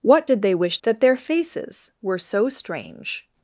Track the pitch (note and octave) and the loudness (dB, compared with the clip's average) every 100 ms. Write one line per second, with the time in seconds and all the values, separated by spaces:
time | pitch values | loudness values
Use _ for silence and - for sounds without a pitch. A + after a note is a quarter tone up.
0 | G#3+ D4+ D4+ A#3+ G3 F3+ F3 - A3+ A3 | 6 4 4 2 2 2 0 0 -2 2
1 | C4 C4 - E4 E4 - - - - _ | 2 2 -2 -2 -2 -8 -10 -10 -12 _
2 | F#3+ F#3 - G3+ B3 C4 - D#3 E2 - | -6 -4 -2 0 -2 -4 -10 -12 -12 -14
3 | - - _ _ | -10 -12 _ _